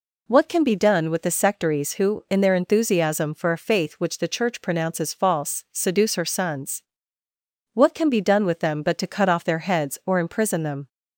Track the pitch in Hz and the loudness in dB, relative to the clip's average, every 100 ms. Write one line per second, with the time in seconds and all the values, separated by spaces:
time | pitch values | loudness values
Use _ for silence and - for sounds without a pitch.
0 | _ _ _ 247 - 339 277 202 208 190 | _ _ _ 4 4 2 2 4 4 4
1 | 160 165 175 - 196 - 165 147 143 - | 0 -2 -2 0 0 2 0 0 -2 0
2 | 196 214 _ 196 196 185 180 208 226 180 | 0 -2 _ 2 2 2 2 0 2 2
3 | 160 156 151 151 175 165 - 214 156 - | 0 -2 -4 -2 -4 -4 0 0 0 -4
4 | 170 - 170 - 240 - - 165 165 165 | -6 -4 -6 -2 -4 -4 -4 -2 -2 -4
5 | 160 - 190 160 147 - _ - 196 180 | -6 0 0 0 -4 -10 _ -4 -2 2
6 | 220 - 165 - 180 143 139 - _ _ | 0 0 -4 -4 -4 -6 -8 -12 _ _
7 | _ _ _ _ _ _ _ 220 302 - | _ _ _ _ _ _ _ 2 2 4
8 | 320 233 185 202 196 165 165 151 151 170 | 0 2 2 2 2 -2 -2 -2 -2 -4
9 | 190 - 190 170 - 165 180 175 143 - | -6 0 2 2 0 -4 0 -2 -2 -6
10 | - 185 170 - 214 170 156 143 143 _ | -2 -2 -2 -2 -2 -2 -4 -6 -12 _
11 | _ | _